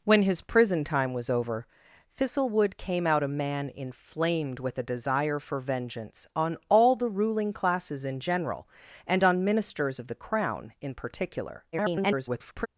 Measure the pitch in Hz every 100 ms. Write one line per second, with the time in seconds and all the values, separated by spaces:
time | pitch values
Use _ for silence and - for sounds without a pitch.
0 | - 214 196 180 - 226 226 170 143 147
1 | 131 127 117 123 117 113 - _ - -
2 | _ - 262 - 262 214 208 - - 180
3 | 170 151 139 143 143 143 143 - 131 -
4 | - 156 165 170 143 127 127 - 117 123
5 | 135 135 151 147 - 139 131 131 120 120
6 | 107 - - 160 160 165 _ 214 240 240
7 | 240 196 220 214 208 202 185 180 - 139
8 | 135 135 175 180 147 69 - - - -
9 | - 185 185 180 190 214 208 - 139 131
10 | 123 117 - 220 165 85 110 _ 143 127
11 | 123 - 175 - 95 - _ 165 202 175
12 | 196 135 131 120 - - -